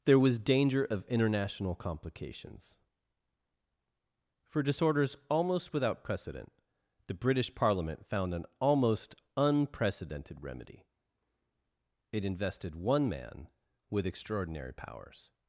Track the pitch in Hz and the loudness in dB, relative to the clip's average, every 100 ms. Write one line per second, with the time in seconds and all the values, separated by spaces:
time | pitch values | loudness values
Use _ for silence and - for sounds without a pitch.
0 | - 135 131 117 107 135 139 135 131 101 | 8 8 8 4 2 4 4 2 0 -4
1 | - 120 110 107 101 - 95 85 95 78 | 0 2 4 2 -2 -4 -4 -4 -6 -6
2 | 85 - 73 - 85 - - _ _ _ | -10 -10 -12 -12 -16 -18 -20 _ _ _
3 | _ _ _ _ _ _ _ _ _ _ | _ _ _ _ _ _ _ _ _ _
4 | _ _ _ _ _ 151 139 139 160 147 | _ _ _ _ _ -2 0 2 4 4
5 | 139 - _ 156 175 180 - 151 120 - | 2 -2 _ 0 2 -2 -2 -2 0 -2
6 | - 95 - 67 - _ _ _ _ _ | -4 -6 -6 -10 -14 _ _ _ _ _
7 | - 90 123 131 120 - 113 95 80 78 | -10 -2 2 2 0 2 2 2 0 -6
8 | - 104 92 85 - _ 135 147 120 107 | -4 -2 -2 -4 -6 _ 2 4 4 2
9 | - - _ - 147 147 143 - 107 - | -4 -20 _ 0 2 4 0 0 -2 -2
10 | 78 73 - 71 71 64 - - _ _ | -8 -8 -10 -12 -10 -10 -14 -20 _ _
11 | _ _ _ _ _ _ _ _ _ _ | _ _ _ _ _ _ _ _ _ _
12 | _ 110 95 92 98 - 92 80 95 143 | _ -4 -2 -2 -4 -4 -10 -6 0 0
13 | 135 73 60 - - _ _ _ _ 104 | 0 -4 -10 -14 -18 _ _ _ _ -2
14 | 90 - - 107 87 80 65 - - 55 | -2 -6 -6 -4 -4 -6 -10 -12 -14 -14
15 | 50 - - _ | -16 -20 -20 _